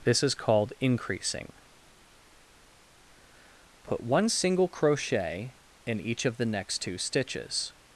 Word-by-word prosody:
This 120 +3 +5
is 140 -3 +4
called 105 -2 +2
"increasing." 125 -4 -1 2.4
Put - - -4
one 140 - +3
single 185 -3 +4
crochet 150 -7 0 0.3
in 115 -3 -3
each 115 +4 -3
of 120 -4 0
the 120 - -1
next 105 -4 -2
two - - -5
stitches. - - -2
120 Hz, 115 wpm, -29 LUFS, 115-150 Hz, 2.4 s, This